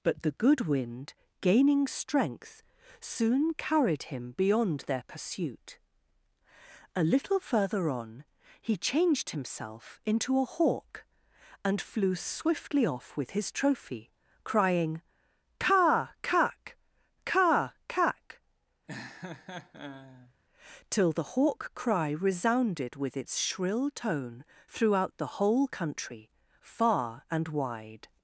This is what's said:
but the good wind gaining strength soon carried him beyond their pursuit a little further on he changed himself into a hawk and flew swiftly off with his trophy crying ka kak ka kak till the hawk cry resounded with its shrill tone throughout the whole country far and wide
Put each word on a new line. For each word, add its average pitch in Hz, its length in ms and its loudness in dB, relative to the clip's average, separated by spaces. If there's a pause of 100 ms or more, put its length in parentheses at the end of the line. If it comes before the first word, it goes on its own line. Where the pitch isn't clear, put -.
but - 200 0
the 156 80 2
good 269 300 2
wind 131 520 -2 (280)
gaining 277 460 4
strength - 760 -4 (360)
soon 269 540 0
carried 254 560 0
him 123 220 -8
beyond 190 500 2
their 127 240 -4
pursuit - 720 -8 (1200)
a 185 80 2
little 277 360 2
further 196 500 0
on 120 360 -6 (360)
he 214 160 0
changed 320 520 2
himself 113 760 -10
into 226 340 2
a 262 100 0
hawk - 560 -2 (580)
and 196 160 2
flew 190 360 0
swiftly - 680 -2
off 131 300 -4
with 139 160 -4
his 202 200 -4
trophy 143 600 -2 (320)
crying 175 580 2 (580)
ka 320 640 4
kak - 560 0 (460)
ka 302 500 2 (140)
kak - 540 -2 (2500)
till 175 220 2
the - 240 -4
hawk - 380 0
cry 214 360 0
resounded 190 840 0
with 135 200 -4
its - 220 -6
shrill 214 500 -2
tone 135 560 -4 (220)
throughout 202 500 2
the - 220 -6
whole 233 280 4
country 123 640 -8 (320)
far 139 680 0
and 160 180 0
wide 117 640 -6 (140)